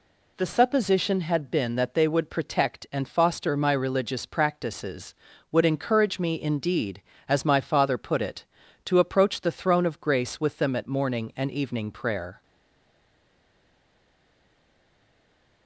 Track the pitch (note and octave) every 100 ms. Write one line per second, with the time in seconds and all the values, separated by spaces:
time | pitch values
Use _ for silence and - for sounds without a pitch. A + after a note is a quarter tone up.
0 | _ _ _ - F#3 - B3 C#4 F#3+ F#3+
1 | - F#3+ D#3+ E3+ C#3 D#3 A#2+ A#2+ B2 E3
2 | D#3+ D#3+ D#3 - D#3+ - C#3 - - C#3
3 | C3+ - E3+ - E3+ C#3+ D3 C#3 C3 C3
4 | A#2+ B2 - - D3+ - B2 - G2+ F#2
5 | - _ - - _ D#3+ E3 C#3+ - G#3+
6 | G#3 - F3 E3 D3+ D3 E3+ F3+ G2+ F2+
7 | _ - - C#3 D#3 C#3 - D3+ C#3 B2+
8 | - C#3+ G#2+ - _ _ - _ - F3+
9 | F3+ - G3+ - F3 - F#3 F3+ F3 D3+
10 | D#3 C3 B2 - D3+ - C#3+ B2 - C3+
11 | C3+ A#2+ A2+ - C3+ C#3+ C#3 A#2+ G#2+ -
12 | A#2+ G2+ F2 G2+ _ _ _ _ _ _
13 | _ _ _ _ _ _ _ _ _ _
14 | _ _ _ _ _ _ _ _ _ _
15 | _ _ _ _ _ _